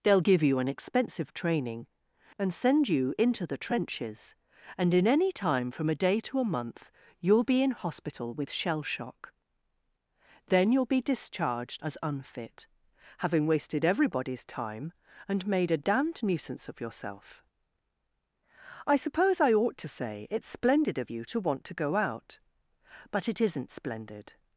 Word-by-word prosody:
"They'll 200 Hz, -2 st, +7 dB
give 180 Hz, -2 st, +5 dB
you 135 Hz, -3 st, +4 dB
an 130 Hz, +1 st, 0 dB
expensive 165 Hz, -, -2 dB
training, 125 Hz, -9 st, -2 dB, 0.5 s
and 195 Hz, -3 st, -1 dB
send 275 Hz, -, +4 dB
you 130 Hz, 0 st, +1 dB
into 225 Hz, -4 st, +3 dB
the 140 Hz, -4 st, -6 dB
trenches, 120 Hz, -, -4 dB, 0.4 s
and 180 Hz, -1 st, +2 dB
in 180 Hz, +3 st, +6 dB
any 325 Hz, +10 st, +5 dB
time 130 Hz, -, -1 dB
from 155 Hz, +4 st, -2 dB
a 155 Hz, -, -1 dB
day 190 Hz, +4 st, +3 dB
to 265 Hz, +4 st, -3 dB
a 255 Hz, -, +2 dB
month 120 Hz, -, -5 dB, 0.3 s
you'll 210 Hz, +7 st, +5 dB
be 260 Hz, +2 st, +3 dB
in 270 Hz, 0 st, +3 dB
hospital 150 Hz, -, -6 dB
with 145 Hz, +1 st, -5 dB
shell 160 Hz, -3 st, -1 dB
shock. 145 Hz, -, -7 dB, 1.1 s
Then 185 Hz, +3 st, +5 dB
you'll 260 Hz, 0 st, +4 dB
be 260 Hz, +1 st, +2 dB
discharged 165 Hz, -, -3 dB
as 155 Hz, -3 st, -5 dB
unfit, 135 Hz, -6 st, -7 dB, 0.5 s
having 160 Hz, -3 st, +2 dB
wasted 155 Hz, -1 st, 0 dB
everybody's 160 Hz, -, +1 dB
time 120 Hz, +9 st, -7 dB, 0.3 s
and 195 Hz, -1 st, -2 dB
made 185 Hz, -4 st, +1 dB
a 165 Hz, -, +4 dB
damned 245 Hz, -, 0 dB
nuisance 185 Hz, -6 st, -3 dB
of -, -, -14 dB
yourself... -, -, -10 dB, 1.4 s
I 290 Hz, -, +6 dB
suppose 350 Hz, +7 st, +2 dB
I 285 Hz, -7 st, +6 dB
ought 220 Hz, +3 st, +3 dB
to -, -, -5 dB
say 110 Hz, -7 st, -7 dB
it's 220 Hz, +1 st, -3 dB
splendid 275 Hz, -, +2 dB
of 125 Hz, -3 st, -4 dB
you 115 Hz, 0 st, -7 dB
to 230 Hz, -, -3 dB
want 145 Hz, -7 st, -2 dB
to -, -, -8 dB
go 150 Hz, +2 st, -1 dB
out. 210 Hz, -, -2 dB, 0.7 s
But -, -, -1 dB
it 230 Hz, 0 st, -1 dB
isn't 160 Hz, -, 0 dB
splendid. 110 Hz, -5 st, -9 dB
175 Hz, 160 wpm, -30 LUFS, -, 1.4 s, They'll